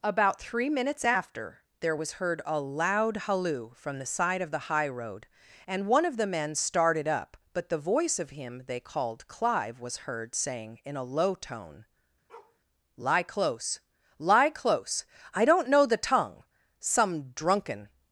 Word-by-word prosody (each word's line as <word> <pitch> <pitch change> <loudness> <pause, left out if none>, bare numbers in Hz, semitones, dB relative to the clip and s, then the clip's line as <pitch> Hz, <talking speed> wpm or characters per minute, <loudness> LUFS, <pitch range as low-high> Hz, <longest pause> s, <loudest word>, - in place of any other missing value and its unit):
About 210 -1 +3
three 240 +3 -2
minutes 285 -1 -1
after, 240 +1 0 0.2
there 160 -1 0
was 155 0 -4
heard 175 -3 -2
a 155 - -1
loud 195 +11 +1
halloo 165 - -2
from 140 +2 -8
the 135 - -9
side 180 +8 +1
of 180 -4 -4
the 155 +1 -5
high 150 -1 +2
road, 115 -6 -10 0.4
and 190 +2 -3
one 285 +7 +6
of 340 -9 -2
the 220 -2 +1
men 155 -5 -3
started 165 0 +2
up; 155 - -2 0.2
but 175 -1 -5
the 165 -3 -2
voice 300 - +2
of 150 -5 -6
him 130 -3 -12
they 125 -2 -5
called 115 -2 -6
Clive 225 - -1
was 125 0 -8
heard 115 +1 -6
saying, 115 -2 -3
in 140 +1 -9
a 130 - -5
low 160 +9 0
tone, - - -13 1.1
"Lie - - +3
close, - - -2 0.4
lie 300 - +7
close! - - 0 0.3
I - - +3
don't 330 -3 +6
know 285 0 +8
the 230 - +3
tongue; - - +1 0.4
some 170 - +2
drunken 155 - -1
165 Hz, 165 wpm, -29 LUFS, 135-210 Hz, 1.1 s, know